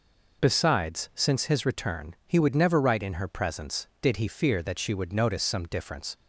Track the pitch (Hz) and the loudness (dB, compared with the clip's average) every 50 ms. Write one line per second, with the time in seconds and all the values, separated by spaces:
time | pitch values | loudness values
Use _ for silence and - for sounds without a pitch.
0 | _ _ _ _ _ _ _ _ - 131 - - - 165 139 101 82 80 82 - | _ _ _ _ _ _ _ _ 2 2 4 4 2 2 2 2 0 -2 -6 -8
1 | - - _ - - - 139 123 - - 151 127 - 135 - - - 98 85 78 | -10 -10 _ -2 0 2 2 0 2 0 0 0 2 -2 -2 -2 -4 -6 -6 -6
2 | 78 82 - _ _ _ - 170 151 143 117 147 170 180 170 151 135 131 113 104 | -8 -12 -16 _ _ _ 2 4 4 4 4 4 4 4 4 4 4 4 2 2
3 | 101 98 92 82 98 90 - - 98 85 80 - 78 69 - - - _ _ _ | 0 -4 -4 -4 -4 -6 -2 -2 -2 -2 -2 -6 -8 -6 -8 -8 -8 _ _ _
4 | - 139 107 95 113 95 - - - 143 107 90 78 82 87 - - - 107 95 | 0 0 2 2 -2 -4 -2 0 0 2 2 0 -2 -4 -4 -4 -2 -4 -2 -2
5 | 92 85 95 107 117 113 98 85 - - - 95 87 - - 90 - - 76 71 | -2 -2 0 0 2 2 0 -2 -2 -2 -2 -4 -4 -4 -6 -6 -6 -6 -12 -10
6 | - - - _ _ | -10 -12 -14 _ _